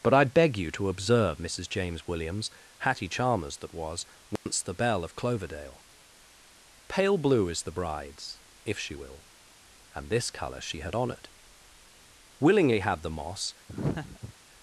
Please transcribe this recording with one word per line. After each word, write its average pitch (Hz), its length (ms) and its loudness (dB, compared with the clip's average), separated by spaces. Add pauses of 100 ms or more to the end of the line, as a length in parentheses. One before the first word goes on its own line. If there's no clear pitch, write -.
But 120 100 8
I 139 100 10
beg 143 340 6
you 82 140 -2
to 98 180 0
observe 95 500 4
Missus 87 280 -6
James 87 400 -4
Williams, 85 420 -4 (300)
Hattie 127 300 0
Chalmers 104 480 0
that - 160 -12
was, 82 320 -8 (260)
once - 300 -4
the - 120 -8
belle 107 300 0
of 82 120 -10
Cloverdale. 82 680 -6 (1040)
Pale 196 320 2
blue 131 300 4
is 82 140 -4
the 85 80 -8
bride's, 76 720 -6 (240)
if - 140 -4
she - 160 -8
will; 67 320 -14 (680)
and 73 160 -10
this 117 220 0
colour 65 300 -8
she - 180 -8
had 85 160 -6
honoured. 120 360 -4 (1120)
Willingly 147 420 6
had 90 200 0
the 82 80 -6
moss 80 460 -8 (1080)